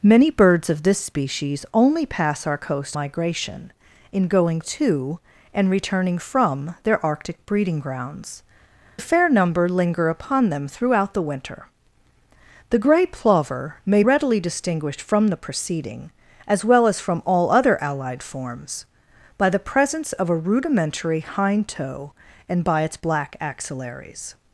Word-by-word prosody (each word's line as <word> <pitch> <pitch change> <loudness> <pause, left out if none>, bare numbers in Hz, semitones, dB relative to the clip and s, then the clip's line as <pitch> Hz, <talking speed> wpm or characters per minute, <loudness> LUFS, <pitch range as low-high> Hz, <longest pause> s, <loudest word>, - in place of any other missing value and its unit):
Many 235 +9 +8
birds 180 - +5
of 150 -2 -3
this 195 +4 +3
species 145 -5 -4
only 280 +7 +4
pass 155 - -2
our 145 -1 -1
coast 140 -1 -6
migration 155 +3 -5 0.4
in 190 -2 0
going 170 -4 +2
to, 160 - -2 0.3
and 200 -2 +2
returning 185 -2 0
from, 170 - -1
their 220 -5 +2
Arctic 155 +2 -5
breeding 200 -7 -1
grounds, 130 -1 -10 0.5
a - - -21
fair 345 +1 +3
number 175 -6 +3
linger 175 -2 +1
upon 240 +9 0
them 145 -4 -5
throughout 200 - 0
the 195 - -1
winter. 145 -5 -8 1.0
The 235 - +4
Gray 310 +9 +5
Plover 155 - 0
may 205 +1 +5
readily 260 -1 +4
distinguished 165 -5 -4
from 210 0 +2
the 175 - -2
preceding, 160 +3 -7 0.4
as 205 0 +1
well 240 -1 +7
as 205 - +1
from 175 -3 -3
all 175 -2 +2
other 255 +2 +5
allied 135 -3 -6
forms, 125 -3 -10 0.5
by 190 -1 +3
the 200 - +1
presence 280 - 0
of 185 -2 -2
a 170 - +2
rudimentary 170 - 0
hind 200 +5 -1
toe, 140 +2 -9 0.4
and 175 -1 -1
by 160 -3 +2
its 155 0 -4
black 155 -3 -3
axillaries. 130 -4 -9
175 Hz, 145 wpm, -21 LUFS, 150-210 Hz, 1.0 s, Many